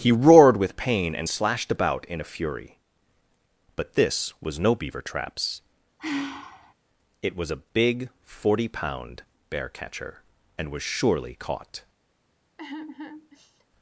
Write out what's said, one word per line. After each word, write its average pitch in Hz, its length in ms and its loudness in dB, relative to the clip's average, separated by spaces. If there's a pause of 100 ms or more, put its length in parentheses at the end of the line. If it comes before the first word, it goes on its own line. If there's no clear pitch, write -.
He 117 100 4
roared 135 460 10
with 98 200 -2
pain 95 360 -2
and 82 160 -6
slashed - 460 -2
about 73 320 -2
in 85 160 -8
a - 20 -8
fury. 71 540 -8 (960)
But - 200 -8
this - 460 0
was 76 160 -6
no 101 160 2
Beaver 67 280 -6
traps; - 600 -8 (1600)
it 92 140 -6
was 82 160 -6
a 73 60 -6
big 120 500 -2 (160)
forty 110 460 -2
pound 64 540 -10 (260)
Bear 67 180 -8
catcher, - 560 -14 (340)
and 78 120 -8
was 71 120 -10
surely 71 520 -2
caught. - 500 -10 (2000)